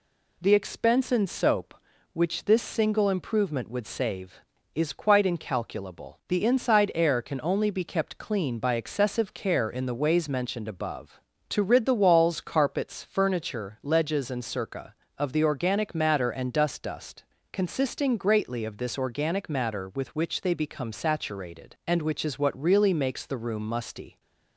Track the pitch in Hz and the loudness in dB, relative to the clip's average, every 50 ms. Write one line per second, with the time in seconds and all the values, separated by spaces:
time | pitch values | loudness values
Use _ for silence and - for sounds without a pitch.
0 | _ _ _ _ _ _ _ _ - 196 208 202 - - - - - 226 233 262 | _ _ _ _ _ _ _ _ 4 4 4 4 4 -2 -6 2 2 4 4 4
1 | 254 - 254 226 202 175 - - - 151 117 95 - _ - _ _ _ _ _ | 2 2 2 2 2 0 -2 0 2 2 2 2 -2 _ -20 _ _ _ _ _
2 | _ _ _ 160 170 165 - - - - 214 233 - - - - 214 214 214 214 | _ _ _ 0 0 0 0 -6 4 4 4 4 4 -4 -2 0 0 2 2 2
3 | 208 202 190 185 - - - 214 208 156 151 135 107 - 117 123 110 - - - | 2 2 0 -2 -2 0 0 0 2 2 0 -4 -4 -4 -6 -6 -6 -6 -4 -2
4 | 131 117 98 92 92 92 - - _ _ _ _ _ _ _ 147 165 147 - - | -2 -2 -2 -4 -8 -12 -16 -20 _ _ _ _ _ _ _ -2 -2 -2 -4 -4
5 | - 214 208 208 196 185 175 160 - - 147 123 117 - - 107 95 95 87 - | 4 4 6 6 6 2 0 -2 -4 -2 -2 -2 -2 -4 -8 -8 -8 -8 -10 -12
6 | 71 67 - _ _ _ 175 180 202 233 254 247 - - 220 208 208 190 - 160 | -14 -14 -16 _ _ _ -2 0 2 2 2 2 2 2 4 4 2 2 0 0
7 | 170 151 131 120 - - 143 131 - 165 190 208 214 214 180 190 175 - - 170 | 2 2 2 0 -2 -4 -6 -4 -2 -2 0 0 0 0 -2 -2 -6 -2 -2 -2
8 | 151 _ - _ - - 214 202 170 131 120 113 113 127 120 117 - - - - | -2 _ -8 _ -6 -2 0 0 0 0 -2 0 0 0 0 0 -4 -6 0 2
9 | 202 208 - - 220 - _ - - 196 175 135 113 107 - 127 131 127 120 117 | 0 2 2 -2 -2 -2 _ -6 -2 0 2 2 0 0 -2 -4 -4 -4 -2 0
10 | 147 156 170 175 156 147 139 127 123 120 - 120 110 107 98 90 104 92 76 65 | 2 2 2 2 0 0 -2 -2 -4 -4 -6 -6 -6 -8 -6 -6 -6 -6 -6 -10
11 | 73 - - - _ _ _ _ _ _ - 208 202 180 240 254 226 269 254 214 | -12 -16 -20 -20 _ _ _ _ _ _ -2 0 2 4 4 4 4 2 2 4
12 | 202 185 170 165 165 170 165 - - - - 160 147 139 _ 147 - _ - - | 6 6 8 6 6 4 0 -4 -12 0 2 2 2 4 _ -4 -4 _ -10 -16
13 | - _ _ 196 190 196 190 175 151 - - 117 104 98 110 _ - 139 156 165 | -16 _ _ 0 0 2 0 -2 -4 -4 -6 -6 -8 -8 -10 _ -4 0 2 2
14 | 160 151 156 147 127 120 127 123 120 - - 127 117 - - 92 - - _ _ | 2 2 -2 -2 -2 -2 -6 -6 -6 -4 -4 -4 -4 -4 -6 -12 -12 -12 _ _
15 | _ _ _ - 147 135 127 151 156 151 147 127 - 180 196 208 214 - - 160 | _ _ _ -4 -4 0 2 2 2 2 2 0 0 0 0 0 -2 -4 -2 0
16 | 156 156 156 139 127 123 - 127 127 127 113 151 151 151 - - - 104 80 73 | 2 2 2 2 2 0 -2 -2 -4 -2 2 2 0 0 -2 -8 -8 -8 -8 -8
17 | - - - - _ _ _ _ _ _ - - 185 170 - - 269 262 - - | -12 -18 -20 -20 _ _ _ _ _ _ -4 -4 -4 -2 0 -2 -2 -2 0 -2
18 | 285 269 247 196 - 196 214 214 - - 123 120 110 110 104 107 123 120 - - | 0 0 0 0 2 2 2 2 2 -2 -4 -4 -4 -4 -4 -4 -6 -4 -2 -2
19 | 131 127 113 143 147 160 180 202 - - 151 135 120 113 107 101 95 95 - - | -4 -4 -2 -2 -2 -2 -2 -4 -4 -2 -2 0 0 0 -2 -4 -6 -6 -4 -6
20 | - - _ 156 170 - - - - 185 170 131 151 - - - 127 113 107 - | -6 -4 _ -4 -4 -2 -4 -4 -2 -2 0 0 -2 -6 -4 -6 -6 -6 -6 -2
21 | - 160 156 151 - - 104 98 92 85 85 71 - - - _ _ - 175 170 | 0 0 0 0 -4 -8 -8 -8 -8 -10 -12 -14 -18 -20 -20 _ _ 0 0 0
22 | 151 156 147 - - 156 131 - 143 139 - 131 143 170 190 208 208 202 180 156 | 0 0 -2 -2 -4 -4 -2 0 0 0 0 0 2 4 4 4 4 4 2 2
23 | 139 131 127 - - _ 139 120 113 120 110 107 107 107 117 120 117 - - - | 0 -2 -4 -6 -8 _ -6 -4 -2 -4 -2 -2 -2 -2 -2 -4 -4 -6 -12 -14
24 | 76 - _ _ _ _ _ _ _ _ _ | -14 -14 _ _ _ _ _ _ _ _ _